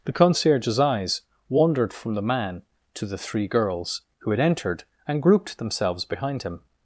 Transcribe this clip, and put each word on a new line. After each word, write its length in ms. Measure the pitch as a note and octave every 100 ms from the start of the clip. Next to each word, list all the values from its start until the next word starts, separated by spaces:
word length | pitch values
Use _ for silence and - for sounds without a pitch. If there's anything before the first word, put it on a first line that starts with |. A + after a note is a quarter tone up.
The 80 | -
concierge's 640 | - F3 E3 D#3+ C3+ A#2 A2+
eyes 420 | C#3+ A2+ F#2 - _ _ _
wandered 460 | C3 E3 C3+ A2
from 220 | - A#2
the 80 | G#2
man 400 | G#2 B2+ G2 F2+ _ _ _
to 100 | -
the 140 | G#2 F#2+
three 280 | - A2 G2+
girls 540 | A#2 G#2 F2 F2 - _ _
who 120 | -
had 80 | G#2+
entered 440 | D#3 E3 G2 E2+ - _ -
and 140 | D3
grouped 360 | D#3 G3+ G3+ -
themselves 480 | A2 - F#2+ F2+
behind 360 | - G2+ C3+ C3+
him. 180 | F2+ E2+ _ _